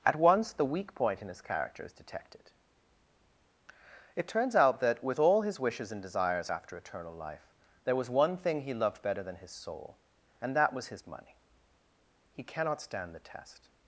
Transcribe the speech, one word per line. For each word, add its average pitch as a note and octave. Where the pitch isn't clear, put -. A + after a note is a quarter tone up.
At C3+
once F3+
the D3+
weak E3+
point G#2+
in G#2
his F#2
character -
is -
detected. -
It F3
turns A#3
out C3+
that, A#2
with C3
all F#3
his G#3
wishes A#2
and G#2
desires F2+
after E2+
eternal E2+
life, D#2
there B2+
was B2
one D3+
thing D#3+
he C3+
loved A2
better G2
than F2+
his F#2
soul, -
and C3
that D3+
was B2+
his -
money. -
He C3+
cannot D#3+
stand F2+
the D#2+
test. -